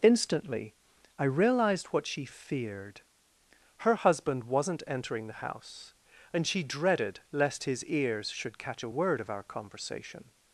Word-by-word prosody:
Instantly 150 - +5 0.5
I 140 - +1
realized 205 - +5
what - - 0
she 145 - -4
feared. 105 -8 -7 0.8
Her 230 +2 +5
husband 150 - +3
wasn't 145 +7 +1
entering 125 -5 -4
the 110 - -10
house, - - -9 0.4
and 165 -3 +1
she 190 -3 +2
dreaded 160 +6 +1
lest 145 -1 +2
his 130 -4 -2
ears 115 -9 0
should - - -6
catch - - -7
a 120 - -5
word 145 +2 +1
of 110 - -8
our 100 -1 -5
conversation. 100 0 -9
140 Hz, 140 wpm, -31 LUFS, 115-175 Hz, 0.8 s, Instantly